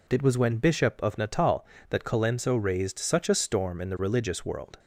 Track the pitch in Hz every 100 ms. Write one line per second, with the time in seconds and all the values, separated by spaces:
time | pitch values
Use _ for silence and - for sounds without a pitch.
0 | _ 127 135 123 120 113 160 151 120 -
1 | 104 - 107 - 160 71 - - - -
2 | - 117 113 120 - 123 101 92 95 -
3 | - 170 - 202 - 107 92 87 90 92
4 | 95 123 110 82 90 78 - -